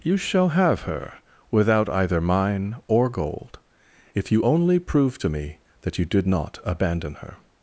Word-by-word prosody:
'You 180 +5 +2
shall 185 -1 +2
have 175 +1 +3
her, - - -7 0.4
without 110 0 +3
either 90 -3 0
mine 95 +4 0
or 120 +3 +3
gold; 75 -12 -7 0.6
if 100 +1 -3
you 110 0 +4
only 170 +7 +4
prove 140 -7 +1
to - - -2
me 75 0 -7 0.2
that - - -5
you 90 - +1
did 95 +3 0
not 95 -6 -1
abandon 85 -3 -3
her.' - - -15
105 Hz, 165 wpm, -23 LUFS, 90-140 Hz, 0.6 s, you